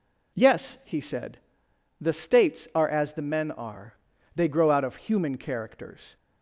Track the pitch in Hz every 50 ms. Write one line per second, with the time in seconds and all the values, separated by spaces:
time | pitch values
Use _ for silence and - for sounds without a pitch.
0 | _ _ _ _ _ _ _ 175 233 269 214 160 - - - - _ - - 151
1 | 143 - 143 120 117 - 123 _ _ _ _ _ _ _ _ _ _ _ _ _
2 | 147 160 160 - - - 240 247 214 156 - - - - _ 160 156 - 151 151
3 | 151 147 - 165 147 143 156 156 156 156 - - 120 113 104 98 101 113 _ _
4 | _ _ _ _ _ _ _ 160 170 160 135 160 160 151 147 143 135 127 - -
5 | - - 220 202 170 147 131 127 - - 131 117 110 - - - 98 90 90 -
6 | - - - _ _ _ _ _